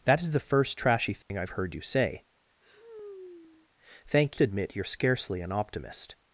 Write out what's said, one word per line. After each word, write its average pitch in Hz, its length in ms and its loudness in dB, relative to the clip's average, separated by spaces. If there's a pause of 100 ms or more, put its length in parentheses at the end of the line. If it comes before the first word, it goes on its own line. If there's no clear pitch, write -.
"That 143 160 6
is 170 100 -2
the 151 80 2
first - 400 2
trashy 113 340 2
thing - 240 -8
I've 92 200 -4
heard 90 180 -2
you 78 60 -8
say." - 440 0 (1800)
"Thank 147 320 0
admit 101 360 2
you're 98 80 -4
scarcely 120 580 0
an 87 100 -6
optimist." - 640 -6 (200)